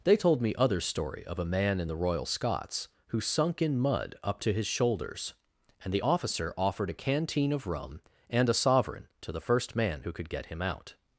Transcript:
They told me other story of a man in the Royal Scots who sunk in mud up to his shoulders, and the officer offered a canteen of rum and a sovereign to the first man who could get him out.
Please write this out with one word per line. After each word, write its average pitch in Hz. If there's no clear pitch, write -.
They 202
told 160
me 113
other 110
story -
of 85
a 87
man 95
in 87
the 80
Royal 85
Scots -
who 113
sunk 160
in 151
mud 123
up -
to 110
his 101
shoulders, -
and 95
the 98
officer 120
offered 95
a 101
canteen 143
of 143
rum 78
and 120
a 117
sovereign -
to -
the 78
first -
man 90
who -
could 82
get -
him 82
out. -